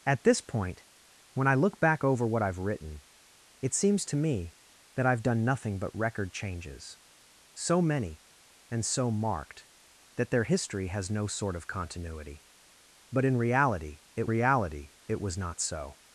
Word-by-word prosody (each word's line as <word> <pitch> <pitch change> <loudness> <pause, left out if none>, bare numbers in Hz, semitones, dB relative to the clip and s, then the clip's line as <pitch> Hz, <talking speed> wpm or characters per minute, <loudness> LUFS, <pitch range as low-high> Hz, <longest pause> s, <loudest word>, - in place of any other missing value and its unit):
At 140 -1 +2
this 240 +1 +7
point, 90 -7 -5 0.5
when 135 +1 +1
I 135 - +7
look 195 +9 +3
back 160 -2 +5
over 130 -3 +3
what 115 0 +1
I've 95 -3 0
written, 80 -6 -6 0.6
it 130 -2 -2
seems 200 -2 +4
to 145 - -3
me 130 - -1 0.4
that 130 - +1
I've 125 -3 +3
done 115 -3 +2
nothing 115 -6 -1
but 100 - -6
record 105 -3 -2
changes 85 -9 -9 0.6
so 175 +1 +2
many 125 - -1 0.5
and 115 -2 -1
so 125 +3 +2
marked 105 -9 -4 0.5
that 120 - -2
their 120 -3 +3
history 105 - 0
has 100 0 -4
no 105 -1 -1
sort 100 -2 -3
of 85 - -11
continuity. 80 -6 -9 0.7
But 130 +1 +3
in 130 -1 +4
reality 115 - +2
it 115 0 -2
reality 115 - +2
it 110 -1 -3
was 100 -3 -4
not 85 -4 -5
so. - - -3
110 Hz, 165 wpm, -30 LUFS, 90-130 Hz, 0.7 s, this